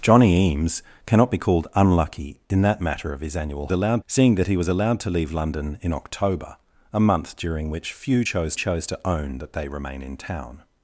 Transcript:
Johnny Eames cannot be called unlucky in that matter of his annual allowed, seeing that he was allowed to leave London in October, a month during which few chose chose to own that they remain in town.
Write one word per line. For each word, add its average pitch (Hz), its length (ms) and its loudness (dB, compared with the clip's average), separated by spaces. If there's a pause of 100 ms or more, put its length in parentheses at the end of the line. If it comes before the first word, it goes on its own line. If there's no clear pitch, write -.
Johnny 98 480 6
Eames 78 320 -2 (240)
cannot 113 240 4
be 98 80 -2
called 85 380 0
unlucky 82 640 2 (100)
in 98 140 2
that 101 180 0
matter 78 320 -4
of 69 80 -10
his 78 140 -8
annual 73 360 -6
allowed, 104 360 0
seeing 131 280 4
that 92 140 2
he 98 100 2
was 87 100 0
allowed 104 320 0
to 104 100 -6
leave 82 220 -2
London 76 480 -4
in 85 140 -2
October, - 640 -4 (340)
a 107 80 0
month 95 360 0
during 78 340 -4
which 80 240 -8
few 123 320 0
chose 90 320 -2
chose 85 300 -4
to - 200 -8
own 73 320 -2
that 71 140 -12
they 76 160 -6
remain 69 340 -8
in 67 140 -10
town. 71 480 -12 (200)